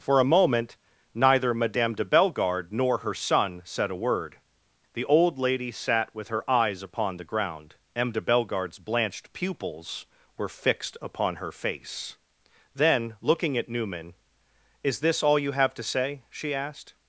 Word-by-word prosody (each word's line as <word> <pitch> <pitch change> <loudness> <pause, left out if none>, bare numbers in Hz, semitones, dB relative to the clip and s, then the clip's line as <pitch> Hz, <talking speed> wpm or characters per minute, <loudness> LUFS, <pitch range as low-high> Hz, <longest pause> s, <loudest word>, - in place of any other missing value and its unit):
For 135 0 +4
a 130 +4 +4
moment 125 -11 +4 0.4
neither 130 +1 +5
Madame 115 0 +1
de - - -2
Bellegarde 90 -1 +3
nor 125 +3 +1
her - - -3
son 90 -2 +1
said 90 - -3
a - - -7
word; - - -2 0.6
the - - -3
old 165 +2 +5
lady 130 -1 0
sat 115 0 0
with 110 0 -9
her 110 -1 -2
eyes 115 -7 +3
upon 95 0 -4
the 90 -2 -13
ground; 85 -8 -4 0.2
M. 120 0 0
de 110 - -2
Bellegarde's 100 -8 0
blanched 110 -3 -2
pupils 175 - -6 0.3
were - - -3
fixed - - -1
upon - - -3
her - - -7
face. - - -6 0.6
Then, 130 -6 +3
looking 160 -5 +1
at 120 - -3
Newman, 95 -8 -5 0.7
"Is 135 -3 -1
this 160 +1 +2
all 150 0 +5
you 140 -1 -2
have 135 -1 +2
to - - -8
say?" 130 +4 -2
she 150 -2 -4
asked. 140 +1 -6
120 Hz, 160 wpm, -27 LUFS, 105-135 Hz, 0.7 s, neither